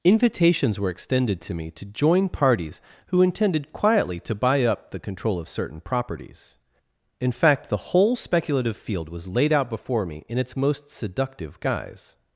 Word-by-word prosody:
Invitations 175 - +4
were 100 -2 0
extended 105 +2 -1
to 90 +3 -7
me 80 -1 -6
to 80 +4 -13
join 155 - +3
parties 120 - +1 0.3
who 180 0 +3
intended 180 -5 +2
quietly 205 - +2
to - - -4
buy 130 +5 +2
up 120 - 0
the - - -8
control 100 0 -3
of 85 - -7
certain 80 - -5
properties. 125 +7 -6 0.6
In 125 0 +1
fact 140 +3 +3
the - - +1
whole 200 +7 +3
speculative 145 - 0
field 90 -9 -6
was 85 +2 -9
laid 135 +11 +2
out 140 -4 +2
before 115 -2 -2
me 75 -1 -11
in 120 +2 -2
its 130 -1 -3
most 145 +2 -1
seductive 110 - -5
guise. - - -5
125 Hz, 170 wpm, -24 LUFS, 100-155 Hz, 0.6 s, Invitations